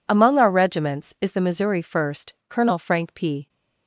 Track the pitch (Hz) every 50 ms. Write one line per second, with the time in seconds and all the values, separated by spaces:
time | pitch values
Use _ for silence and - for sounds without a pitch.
0 | _ - 214 208 220 247 285 285 247 202 185 185 190 185 - 170 151 147 139 143
1 | - - - _ - 196 - 196 185 180 175 190 196 208 202 175 165 - - 170
2 | 151 143 143 - - - _ _ _ _ - 233 233 233 185 165 - - 180 170
3 | 170 - _ - 185 160 143 143 147 _ _ _ _ _ _ _ _